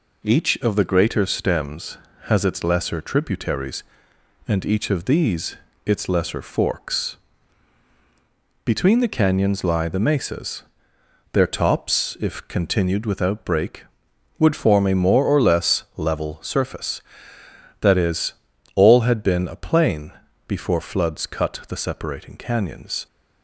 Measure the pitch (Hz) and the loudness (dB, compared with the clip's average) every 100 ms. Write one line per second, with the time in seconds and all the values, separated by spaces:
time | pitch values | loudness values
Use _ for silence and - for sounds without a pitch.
0 | _ _ 104 135 - - 120 101 92 92 | _ _ 0 0 2 -2 0 0 2 4
1 | 110 - 95 - 98 85 71 76 - - | 4 2 -2 -2 0 -2 -2 -10 -14 -18
2 | _ _ - 104 95 - 85 87 - 82 | _ _ 0 2 2 0 0 0 0 -6
3 | - - 160 95 - 71 67 - - _ | -2 -4 -2 -6 -4 -4 -6 -10 -16 _
4 | _ _ _ _ - 101 - 107 - 92 | _ _ _ _ -2 -2 0 -2 0 -2
5 | 101 160 147 85 - - _ _ - 104 | 0 2 2 -2 -6 -14 _ _ -4 -2
6 | - 87 82 69 - - 87 - - - | 0 -2 -2 -8 -6 -2 -2 -2 -6 -6
7 | - - _ _ _ _ _ _ _ _ | -6 -12 _ _ _ _ _ _ _ _
8 | _ _ _ _ _ _ - 107 185 240 | _ _ _ _ _ _ -2 2 2 2
9 | 254 - 98 95 98 98 90 82 82 92 | 0 0 2 2 0 0 0 0 -2 -2
10 | 120 151 - - - - _ _ _ _ | 0 -2 -4 -10 -10 -12 _ _ _ _
11 | _ _ _ 104 92 - 87 147 - - | _ _ _ 2 2 2 0 0 -2 -4
12 | - - 98 - _ - 85 - 92 101 | -4 -6 -6 -6 _ -4 -2 0 0 0
13 | 113 98 92 107 - 80 87 - - _ | -2 -2 -2 -2 -2 -2 -2 -10 -20 _
14 | _ _ _ _ 156 151 - 104 98 95 | _ _ _ _ 2 4 4 4 4 2
15 | 90 120 135 143 107 85 - - - - | 4 4 4 4 4 4 2 -2 -4 -4
16 | 80 78 78 73 - 139 131 - - - | -2 -2 -6 -8 -4 -4 -4 -8 -10 -10
17 | _ - - - - - - _ 104 92 | _ -20 -20 -20 -20 -20 -20 _ 2 4
18 | 85 82 - _ _ _ _ - 101 123 | 2 -2 -8 _ _ _ _ 6 8 8
19 | 117 113 101 90 90 - - 165 147 78 | 4 0 2 0 -2 -8 0 2 2 -2
20 | 76 - _ _ - 92 - 87 - 98 | -8 -18 _ _ -8 -6 0 -2 0 -2
21 | 85 78 - - 87 - - - - 80 | -2 -2 -12 -4 -4 -4 -10 -8 -6 -6
22 | 78 71 - 82 - 117 92 53 - - | -6 -8 -12 -14 -4 -2 -2 -6 -10 -10
23 | - _ _ _ | -10 _ _ _